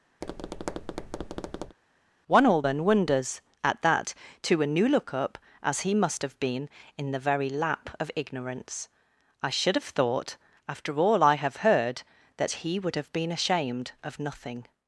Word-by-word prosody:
One 265 - +8
all 165 -11 +6
then 140 +2 0
wonders 170 -11 +3 0.2
at - - +1
that - - +3 0.3
to 170 -4 +3
a 145 - +2
new 175 - +3
look 280 -1 +1
up, - - -3 0.2
as - - 0
he 195 +1 0
must 180 -7 +1
have 135 -1 -6
been, 135 +2 -3 0.3
in 140 -2 -5
the 135 - -3
very 140 0 +1
lap 155 +3 -3
of 155 - -4
ignorance. 130 -3 -7 0.5
I - - -1
should - - +2
have - - +1
thought, - - -1 0.3
after 155 - -6
all 195 +3 +5
I 145 0 +8
have 140 -3 -3
heard, 125 - +3 0.3
that - - 0
he 170 +4 -3
would 170 -5 -3
have 150 -1 -5
been 165 +1 -2
ashamed 140 -8 0
of 150 0 -10
nothing. 120 -4 -8
150 Hz, 155 wpm, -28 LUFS, 135-170 Hz, 0.5 s, One